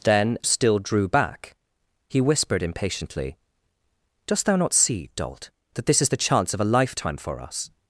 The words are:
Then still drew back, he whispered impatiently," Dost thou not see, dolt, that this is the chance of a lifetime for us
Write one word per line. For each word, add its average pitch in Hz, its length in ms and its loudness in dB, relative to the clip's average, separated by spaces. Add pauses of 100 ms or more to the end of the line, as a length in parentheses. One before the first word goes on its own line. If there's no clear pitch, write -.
Then 107 380 4
still 107 360 2
drew 101 300 0
back, - 480 -2 (520)
he 135 120 0
whispered 127 420 0
impatiently," 82 720 -6 (920)
Dost - 200 -2
thou 196 100 2
not 180 180 0
see, 90 420 2
dolt, 65 340 -8 (240)
that 120 120 -4
this 147 160 4
is 135 60 2
the - 80 0
chance 110 380 0
of 98 60 -6
a 107 40 2
lifetime 107 540 0
for 67 220 -8
us - 300 -10 (200)